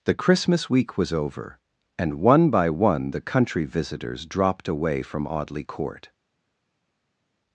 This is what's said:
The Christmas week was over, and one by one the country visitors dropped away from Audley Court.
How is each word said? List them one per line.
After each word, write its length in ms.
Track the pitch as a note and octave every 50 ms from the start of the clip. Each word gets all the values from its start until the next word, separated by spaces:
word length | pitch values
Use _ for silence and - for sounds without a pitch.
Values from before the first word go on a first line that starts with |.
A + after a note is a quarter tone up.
| _
The 100 | - F2+
Christmas 520 | - - - F#3 - - F3 F3 D#3+ -
week 300 | - B2 C3 A#2+ - -
was 160 | - F2+ - E2
over, 460 | D#2+ D2 C#2+ - A#1+ A1 - - _ _ _ _ _ _ _ _
and 200 | - F2+ D#2 C#2+
one 340 | C#2+ F2 A#2 C3+ D#3 E3+ D#3
by 220 | A2+ G2 F2 E2+
one 400 | D#2 D#2+ G#2 G#2+ D#2+ C#2+ C2+ C2+
the 100 | - D2+
country 440 | - - - C3 B2 - - F#2 D#2
visitors 600 | C2+ - E2 D2+ - D#2 C#2 - A#1+ B1 B1+ D#2+
dropped 420 | D#2+ - F#2 F#2+ F#2+ F#2 - _
away 360 | G2+ E2 D2 E2 D#2+ D2 C2+ B1+
from 240 | - - D2+ D2
Audley 360 | C#2 D#2+ D2+ D2 - C#2+ D2
Court. 480 | C#2+ - - - D#2 C2+ - - - - _ _ _ _ _ _ _ _ _ _ _ _ _ _ _ _ _ _ _ _ _ _ _ _ _ _ _ _